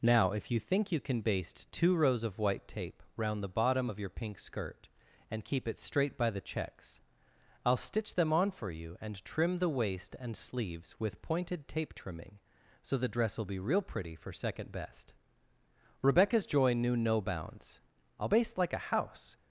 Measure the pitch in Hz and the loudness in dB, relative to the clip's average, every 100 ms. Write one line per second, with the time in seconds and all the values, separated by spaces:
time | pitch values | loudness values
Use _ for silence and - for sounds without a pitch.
0 | 117 120 95 104 - 117 - 190 214 160 | 6 6 6 2 0 -2 2 0 2 -2
1 | - 120 110 95 87 - - - 175 175 | 0 0 2 0 -2 -10 -12 0 2 6
2 | 143 123 113 92 104 101 - 107 92 - | 4 4 -2 0 0 0 -4 -6 -6 -8
3 | - - 107 107 98 101 120 131 123 104 | -14 -4 -2 0 -2 2 2 2 -2 -4
4 | 101 - 110 101 - - 82 - - _ | -6 -4 -6 -6 -8 -6 -6 -8 -20 _
5 | _ _ _ 110 - 135 117 - - 147 | _ _ _ -8 -2 -2 -2 -6 -2 0
6 | 143 - 117 101 - 110 82 _ - - | 0 0 -2 -2 -6 -6 -6 _ -16 -16
7 | _ _ _ _ _ _ - 170 - 220 | _ _ _ _ _ _ 0 2 0 -2
8 | 214 - 156 160 196 - 101 80 82 85 | 0 0 4 4 2 -2 -6 -4 -8 -6
9 | 110 104 - - 170 180 175 135 107 92 | -8 -8 -6 0 2 2 0 2 0 0
10 | - - 123 110 - 123 98 82 - - | -6 -6 -6 -4 -2 -2 -2 -4 -10 -4
11 | 110 - - 165 180 175 - 160 160 - | -4 -4 -2 -2 -2 -6 -4 -4 -4 -8
12 | 95 85 85 104 _ _ _ _ - 131 | -8 -8 -10 -16 _ _ _ _ -4 -2
13 | 120 120 110 - 98 95 98 185 - 107 | 0 2 0 0 -4 -2 2 0 0 -6
14 | 85 82 - - 113 - - 98 82 - | -6 -8 -10 -4 -4 -4 -8 -6 -8 -10
15 | - - _ _ _ _ _ _ _ _ | -18 -20 _ _ _ _ _ _ _ _
16 | 135 135 202 226 - 147 131 120 120 120 | 4 6 6 4 2 4 4 4 2 2
17 | 113 110 101 85 82 107 - - _ _ | 4 2 2 -4 -6 -10 -14 -14 _ _
18 | _ - 110 214 233 - 175 - - 220 | _ -6 2 4 2 0 0 -2 -2 -2
19 | - - - - _ | -2 -10 -14 -14 _